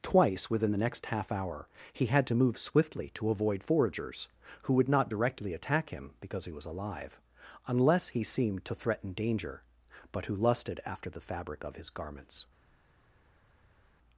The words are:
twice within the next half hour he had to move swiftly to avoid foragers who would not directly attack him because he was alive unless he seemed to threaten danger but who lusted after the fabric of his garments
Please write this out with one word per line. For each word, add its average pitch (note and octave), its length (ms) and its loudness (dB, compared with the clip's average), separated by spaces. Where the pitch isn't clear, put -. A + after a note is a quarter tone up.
twice B2 480 4
within G#2+ 220 2
the G2+ 100 2
next A#2+ 260 -2
half G#2+ 240 -2
hour F#2 360 -4
he B2+ 140 0
had C3+ 200 4
to A#2+ 140 2
move B2+ 160 4
swiftly - 540 0
to - 180 -2
avoid G#2 340 0
foragers F#2+ 680 0
who C3+ 100 2
would B2+ 140 6
not C3+ 220 2
directly A2 480 -2
attack D3+ 340 -2
him C#2 320 -10
because F#2+ 240 -6
he F2 60 -8
was D2+ 160 -10
alive E2 520 -8
unless C3 440 4
he A#2 140 -2
seemed G#2 420 0
to - 100 -6
threaten G#2 380 -4
danger G2 500 -4
but F#2 160 -6
who G#2+ 80 -2
lusted A2 500 2
after - 240 -8
the D#2+ 180 -12
fabric E2+ 360 -8
of D2 140 -10
his E2+ 120 -10
garments - 560 -8